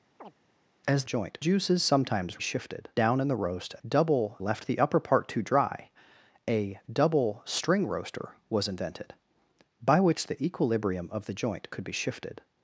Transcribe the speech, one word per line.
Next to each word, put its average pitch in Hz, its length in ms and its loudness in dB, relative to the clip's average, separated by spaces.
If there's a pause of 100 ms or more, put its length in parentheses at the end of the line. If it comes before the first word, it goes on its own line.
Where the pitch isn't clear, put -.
(880)
As 139 180 2
joint - 380 -4
juices 180 440 2
sometimes 120 600 2
shifted - 540 -8
down 117 280 4
in 139 60 0
the 135 80 0
roast 92 380 -4 (140)
double 139 540 2
left 113 240 -2
the 120 120 0
upper 147 220 4
part - 280 2
too 117 140 -2
dry, - 460 0 (600)
a 104 300 -2 (140)
"double 139 540 2
string 185 400 0
roaster" - 440 -6 (200)
was 104 180 0
invented, 90 460 -8 (680)
by 135 180 6
which 175 260 2
the - 180 -6
equilibrium 110 680 0
of 104 140 -6
the - 80 -6
joint 101 380 -4
could - 140 -8
be 92 80 -8
shifted. - 500 -8 (220)